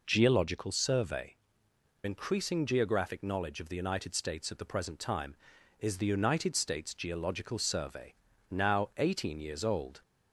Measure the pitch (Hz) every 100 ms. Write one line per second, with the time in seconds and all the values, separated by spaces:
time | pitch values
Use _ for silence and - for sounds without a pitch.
0 | - 110 120 120 82 87 98 - - 131
1 | 98 67 - _ _ _ _ _ _ _
2 | 101 101 - 196 - 175 139 123 104 104
3 | 90 92 98 95 80 73 80 87 92 95
4 | 90 - - 80 - - 98 101 87 -
5 | - 90 71 71 - - _ _ 107 95
6 | 101 101 110 160 185 - - 76 - -
7 | 87 85 82 92 - 110 - 90 69 67
8 | 60 _ _ _ _ 92 101 101 101 -
9 | 156 190 92 76 76 73 110 95 65 67
10 | _ _ _